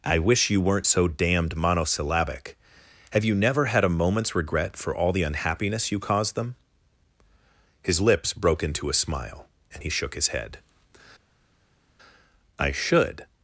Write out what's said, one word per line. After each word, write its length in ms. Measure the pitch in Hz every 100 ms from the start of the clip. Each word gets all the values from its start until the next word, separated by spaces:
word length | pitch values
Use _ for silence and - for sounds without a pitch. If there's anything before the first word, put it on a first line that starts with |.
"I 140 | - 82
wish 320 | 87 120 -
you 120 | 101
weren't 260 | 92 98 -
so 240 | - 90
damned 480 | 76 87 87 82 82
monosyllabic. 1000 | 85 87 80 - 76 82 80 65 - - _ - - - -
Have 140 | 110 110
you 100 | 101
never 300 | 110 139 131
had 180 | 110
a 60 | 95
moment's 440 | 82 87 110 110
regret 440 | 92 80 78 85 -
for 180 | - -
all 160 | 87
the 120 | 92
unhappiness 680 | 78 73 82 85 101 110 -
you 80 | 104
caused 360 | - 104 107 -
them?" 200 | 120 123 _ _ _ _ _ _ _ _ _ _ _ _
His 180 | - 85
lips 320 | 107 95 -
broke 320 | - 85 78
into 240 | 82 71 71
a 60 |
smile, 540 | 67 - 69 55 - - _ _
and 100 | -
he 80 | 80
shook 240 | - -
his 120 | - -
head. 320 | 67 53 - _ _ _ - - - _ _ _ _ _ _ _ _ - - _ _ _ -
"I 140 | 71
should 540 | 69 - 165 - - - _